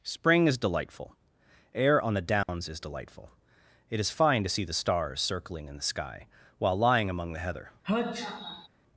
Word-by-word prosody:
Spring 165 0 +4
is 135 -4 +3
delightful, 100 -8 -4 0.6
air 140 +4 +5
on 115 -2 -1
the 95 - -1
Downs 90 -2 -1
is 80 +1 -9
delightful; 75 -6 -12 0.6
it 110 - -2
is 105 -2 +1
fine 145 -3 +4
to 95 - -3
see 100 +2 0
the 85 - -9
stars 70 -3 0
circling 85 -3 -4
in 70 - -14
the 70 - -1
sky, - - -7 0.3
while 90 - +1
lying 115 -3 +4
among 85 -2 -6
the 80 - -8
heather. 90 -1 -8
95 Hz, 165 wpm, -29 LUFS, 85-115 Hz, 0.6 s, air